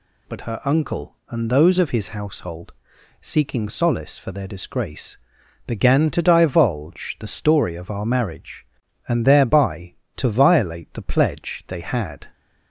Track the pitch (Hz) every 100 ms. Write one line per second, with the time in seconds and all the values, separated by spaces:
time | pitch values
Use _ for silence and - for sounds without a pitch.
0 | _ _ _ 113 - 110 139 160 147 85
1 | 71 _ _ 117 113 131 170 180 175 120
2 | - 110 104 - 90 82 85 - _ _
3 | _ _ - 156 143 123 107 - 170 95
4 | 78 - - 95 95 98 - 127 92 78
5 | - - _ _ _ _ - 110 123 135
6 | 156 170 165 170 160 165 117 76 76 -
7 | - - 110 - - 160 101 85 90 101
8 | 107 127 101 78 - - _ _ _ _
9 | - 120 117 143 127 151 113 78 87 _
10 | _ - 123 104 147 170 92 85 - -
11 | - 160 113 71 - - - 90 - 123
12 | 90 71 - _ _ _ _